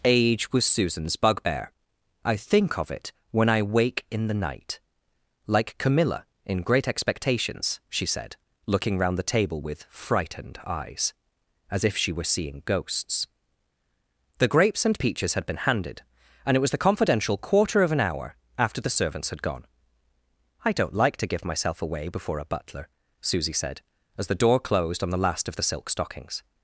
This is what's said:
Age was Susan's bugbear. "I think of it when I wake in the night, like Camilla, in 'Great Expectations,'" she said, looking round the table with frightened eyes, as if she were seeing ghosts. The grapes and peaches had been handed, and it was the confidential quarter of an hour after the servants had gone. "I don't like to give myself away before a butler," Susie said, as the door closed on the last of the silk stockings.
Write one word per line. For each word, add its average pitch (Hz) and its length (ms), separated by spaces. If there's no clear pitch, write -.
Age 117 480
was 127 140
Susan's 82 500
bugbear. 87 580
"I 113 100
think 208 440
of 76 100
it - 220
when 113 200
I 110 120
wake 113 480
in 110 180
the 107 120
night, 69 400
like 107 320
Camilla, 135 480
in 92 200
'Great 127 240
Expectations,'" - 1000
she - 200
said, - 280
looking 101 320
round 90 220
the - 120
table 82 300
with 76 300
frightened - 760
eyes, - 480
as 101 160
if 104 140
she - 160
were 80 180
seeing 71 360
ghosts. - 600
The 127 100
grapes 175 380
and 220 160
peaches 98 360
had 98 120
been - 180
handed, 95 380
and 131 120
it 131 40
was 139 120
the - 120
confidential 135 540
quarter 202 420
of 165 120
an 147 80
hour 73 340
after 117 220
the - 100
servants 78 400
had - 120
gone. 67 220
"I 226 80
don't 90 220
like 120 240
to 107 80
give 87 180
myself 82 360
away 80 280
before 82 320
a 73 40
butler," - 440
Susie 85 320
said, - 280
as 104 80
the 95 140
door 120 180
closed 87 460
on 87 60
the 92 140
last 87 220
of 90 80
the - 80
silk - 260
stockings. - 540